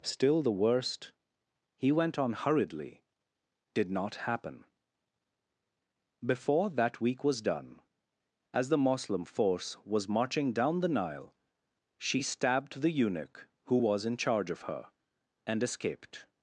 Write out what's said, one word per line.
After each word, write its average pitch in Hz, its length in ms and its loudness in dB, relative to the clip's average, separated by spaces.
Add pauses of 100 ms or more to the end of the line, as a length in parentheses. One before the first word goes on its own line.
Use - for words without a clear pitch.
Still, 151 400 2
the 127 100 2
worst," 113 600 0 (640)
he 131 140 2
went 160 260 0
on 127 160 0
hurriedly, 85 680 -2 (720)
"did 101 160 0
not 95 260 -2
happen. 76 500 -6 (1600)
Before 147 440 2
that 120 320 0
week 127 220 0
was 139 180 2
done, 76 400 -4 (720)
as 127 160 0
the 156 80 4
Moslem 127 480 0
force 92 600 0
was 101 240 -2
marching 127 440 0
down 139 260 0
the 180 80 0
Nile, 87 460 -4 (640)
she - 240 -2
stabbed 135 600 -2
the 160 100 2
eunuch 101 560 -2 (180)
who 123 120 2
was 107 300 2
in 120 120 -2
charge 104 340 0
of 80 120 -6
her 69 260 -10 (560)
and 110 180 -2
escaped." - 640 -6 (180)